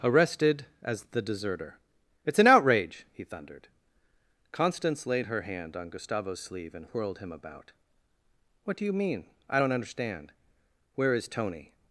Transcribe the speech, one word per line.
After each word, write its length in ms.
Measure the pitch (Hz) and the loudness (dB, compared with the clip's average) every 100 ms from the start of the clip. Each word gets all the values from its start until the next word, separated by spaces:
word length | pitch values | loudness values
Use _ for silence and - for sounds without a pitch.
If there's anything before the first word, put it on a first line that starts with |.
'Arrested 600 | 123 139 170 - 151 147 135 _ | 6 6 4 4 2 2 -6 _
as 220 | - 110 - | -6 -6 -4
the 100 | 120 | -4
deserter? 560 | 107 101 101 87 76 - _ _ _ _ | -4 -4 -4 -6 -8 -16 _ _ _ _
It's 160 | - 175 | 0 6
an 80 | 220 | 8
outrage!' 580 | 262 135 110 82 - - | 8 8 4 2 -10 -18
he 120 | - | -16
thundered. 440 | 95 87 73 71 - _ _ _ _ _ _ _ _ | -14 -14 -14 -20 -20 _ _ _ _ _ _ _ _
Constance 540 | - 175 - 170 147 123 | 0 0 0 -2 -2 -2
laid 200 | 123 110 | -2 -2
her 160 | 110 | -6
hand 340 | 104 92 80 87 | -6 -8 -8 -10
on 140 | 87 | -10
Gustavo's 500 | - - 107 98 90 | -12 -6 -6 -4 -10
sleeve 340 | - 92 82 | -10 -10 -10
and 120 | 85 78 | -12 -8
whirled 320 | 117 104 92 | -6 -6 -6
him 140 | 95 | -12
about. 400 | 80 80 76 - _ _ _ _ _ _ _ _ _ | -12 -14 -18 -20 _ _ _ _ _ _ _ _ _
'What 140 | - 196 | -10 -4
do 80 | 202 | -2
you 80 | |
mean? 320 | 196 196 107 - _ - | 0 0 -2 -8 _ -2
I 100 | 135 | 2
don't 160 | 135 | 2
understand. 600 | 127 113 - 117 87 73 _ _ _ _ _ _ | 0 -4 -6 -6 -6 -12 _ _ _ _ _ _
Where 200 | - 135 | -2 2
is 120 | 120 - | 0 -2
Tony?' 460 | - 107 80 69 _ _ | -4 -4 -6 -14 _ _